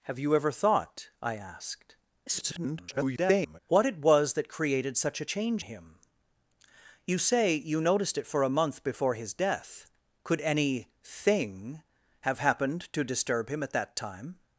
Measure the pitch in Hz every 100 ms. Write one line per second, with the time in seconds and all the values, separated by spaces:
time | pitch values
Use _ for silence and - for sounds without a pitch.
0 | - 127 143 151 147 - 208 180 85 -
1 | - _ 120 110 95 85 - - _ _
2 | _ _ - - - - 143 160 - -
3 | 135 123 185 196 165 - _ 180 262 175
4 | 151 147 147 - - - 151 135 131 127
5 | 147 - 147 202 226 220 - 107 82 80
6 | _ _ _ _ _ _ - - - -
7 | - 180 - 240 208 156 156 156 160 202
8 | 190 - 123 147 135 139 160 - - -
9 | 135 113 110 - 190 143 - - - _
10 | _ _ - 160 156 151 143 131 - _
11 | - - 202 208 113 95 110 160 _ _
12 | _ _ 135 131 143 120 139 170 - 151
13 | 127 127 - 120 113 151 139 127 104 -
14 | 110 92 135 180 _